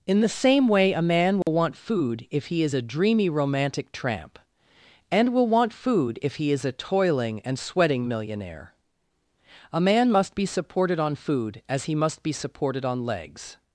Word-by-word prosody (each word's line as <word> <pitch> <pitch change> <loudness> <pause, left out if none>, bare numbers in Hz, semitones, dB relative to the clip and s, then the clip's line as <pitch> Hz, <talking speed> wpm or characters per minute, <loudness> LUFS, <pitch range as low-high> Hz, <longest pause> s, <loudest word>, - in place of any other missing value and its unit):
In 195 +3 +4
the 225 - +4
same 265 +5 +4
way 190 -3 +5
a 165 - -2
man 170 +3 +3
will 170 -4 0
want 165 0 +1
food 125 - -3
if 145 -1 -3
he 170 -2 -1
is 150 -2 -1
a 135 - 0
dreamy 190 - +2
romantic 140 -3 -2
tramp, - - -6 0.7
and 230 +7 +4
will 250 -1 +4
want 230 0 +3
food 200 - -1
if 145 -2 -3
he 150 -2 -2
is 140 -1 -1
a 130 - -2
toiling 130 - -1
and 130 +4 -5
sweating 145 -9 +1
millionaire. 105 - -8 1.0
A 165 - 0
man 230 +6 +5
must 195 -2 +2
be 200 0 -1
supported 185 -1 -1
on 150 -1 -1
food 115 -7 -4
as 135 0 -3
he 155 - -2
must 155 0 -1
be 155 -1 -2
supported 135 -1 -5
on 125 -1 -3
legs. 90 -10 -8
155 Hz, 185 wpm, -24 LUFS, 130-195 Hz, 1.0 s, way